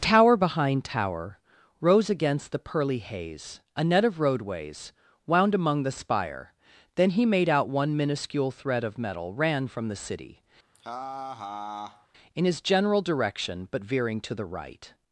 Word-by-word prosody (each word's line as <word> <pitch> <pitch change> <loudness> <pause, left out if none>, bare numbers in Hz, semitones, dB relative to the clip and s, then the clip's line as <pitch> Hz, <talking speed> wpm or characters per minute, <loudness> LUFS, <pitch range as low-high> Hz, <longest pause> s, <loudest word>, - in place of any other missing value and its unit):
Tower 225 +4 +9
behind 150 - +1
tower 90 -6 -4 0.4
rose 190 +6 +6
against 155 -7 -1
the - - -3
pearly 140 -5 -2
haze. 85 -8 -11
A 150 - -1
net 175 +5 +5
of 230 -9 +1
roadways 105 - -3 0.3
wound 185 +5 +4
among 150 -6 +1
the 135 - -1
spire. 65 - -4 0.4
Then 180 +2 +5
he 235 +6 +3
made 190 -6 +4
out 145 -5 +3
one 140 +3 0
minuscule 145 -1 -1
thread 125 -2 -3
of 110 -3 -5
metal 95 -6 -6
ran 150 -2 0
from 115 -2 -7
the 105 - -6
city, - - -11 1.9
in 170 - 0
his 175 -5 +1
general 205 +3 +3
direction 100 - -3
but 100 - -5
veering 115 -1 -1
to - - -7
the - - -7
right. - - -13
145 Hz, 150 wpm, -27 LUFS, 115-175 Hz, 1.9 s, Tower